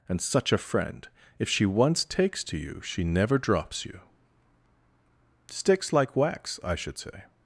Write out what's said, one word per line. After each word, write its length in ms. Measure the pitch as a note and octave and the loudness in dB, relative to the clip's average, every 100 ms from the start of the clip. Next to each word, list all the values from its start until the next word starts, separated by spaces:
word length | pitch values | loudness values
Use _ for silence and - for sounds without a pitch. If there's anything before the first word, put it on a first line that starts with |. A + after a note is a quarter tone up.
| - | -2
"And 120 | F2+ | -4
such 300 | - C#3 - | 0 0 2
a 60 | G#2 | 0
friend! 500 | - G#2+ E2+ - - _ - _ | 0 -2 -2 -10 -18 _ -20 _
If 120 | A2 | -2
she 160 | - | 2
once 400 | G2+ G2 C3+ E3 | 4 6 4 4
takes 380 | - - F#3+ - | 0 0 0 0
to 120 | - D#3 | -8 -8
you 240 | C#3+ - | -8 -10
she 220 | - - | -8 -2
never 340 | E2+ F2 G#2+ C3+ | 2 2 4 2
drops 480 | - F#2 - - | 2 0 0 -10
you." 140 | - - - _ _ _ _ _ _ _ _ _ _ _ _ _ - | -10 -14 -20 _ _ _ _ _ _ _ _ _ _ _ _ _ -14
"Sticks 460 | - - F#3+ - | -2 2 2 2
like 220 | D3+ C3 | 0 2
wax, 440 | C3 D3 - - - | 0 0 -2 -10 -8
I 100 | - | -4
should 240 | E2+ - - | -4 -6 -10
say." 280 | - G2 - _ | -14 -16 -20 _